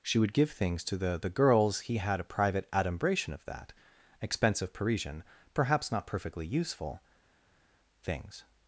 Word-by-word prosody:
She - - +1
would 110 -2 +4
give 150 +3 +4
things 85 - -2
to 95 - -2
the 90 -2 -2
the 95 - -3
girls 105 -2 +5
he 120 - -3
had 100 -2 -1
a 90 - -10
private 100 -2 +1
adumbration 95 - +1
of 70 - -13
that; - - -11 0.5
expensive 100 -5 +1
Parisian, 100 -8 -3 0.3
perhaps - - +2
not - - -2
perfectly 80 - -6
useful, 130 - -3 1.0
things. - - -7
100 Hz, 150 wpm, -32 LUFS, 90-115 Hz, 1.0 s, girls